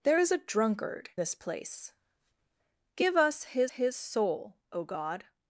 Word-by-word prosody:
There 300 Hz, +3 st, +6 dB
is 350 Hz, +1 st, +5 dB
a 370 Hz, -, +5 dB
drunkard 220 Hz, -, -1 dB
this -, -, 0 dB
place. -, -, -6 dB, 1.0 s
Give 370 Hz, -1 st, +3 dB
us 305 Hz, -1 st, +5 dB
his 255 Hz, -5 st, 0 dB
his 250 Hz, 0 st, -1 dB
soul, 210 Hz, -5 st, 0 dB, 0.2 s
O 175 Hz, -, -3 dB
God! 160 Hz, +3 st, -6 dB
255 Hz, 140 wpm, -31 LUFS, 205-320 Hz, 1.0 s, There